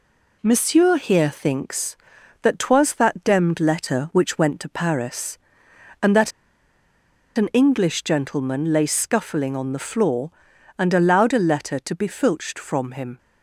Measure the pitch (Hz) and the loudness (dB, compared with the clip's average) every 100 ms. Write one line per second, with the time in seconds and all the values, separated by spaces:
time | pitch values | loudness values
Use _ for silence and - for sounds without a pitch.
0 | _ _ _ _ 214 240 - 320 359 339 | _ _ _ _ 0 0 4 4 4 2
1 | - 180 147 - 151 135 - - - - | 2 2 2 0 -4 -2 -6 -8 -8 -12
2 | _ - - _ 226 226 - 262 294 - | _ -20 -20 _ -2 -2 2 2 2 2
3 | 233 - - 196 170 165 156 165 - 131 | 0 0 0 2 2 2 0 0 -2 -4
4 | 147 185 175 - 156 - 156 - 170 147 | 0 0 0 0 0 -2 -12 -6 -4 -2
5 | 123 - - - _ _ _ _ - - | -6 -10 -12 -14 _ _ _ _ -20 -2
6 | 202 202 - - _ _ _ _ _ _ | 2 4 2 -6 _ _ _ _ _ _
7 | _ _ _ - 208 240 277 254 175 - | _ _ _ -2 0 4 4 4 0 -2
8 | - 151 135 147 131 131 160 156 151 - | -2 -2 -2 -4 -4 -2 0 0 0 -2
9 | - 220 - 160 135 135 131 135 - 226 | -2 -2 -2 -4 -4 -4 -6 -8 -6 -2
10 | 190 120 151 _ _ _ _ - 180 180 | 0 0 -6 _ _ _ _ -4 0 2
11 | 175 180 226 247 170 147 - 139 - 175 | 4 4 2 2 0 0 -4 -8 -8 -6
12 | 208 - 262 165 - - - 147 127 127 | -6 -2 -2 -2 -8 -14 -6 -6 -4 -10
13 | 123 120 _ _ | -12 -14 _ _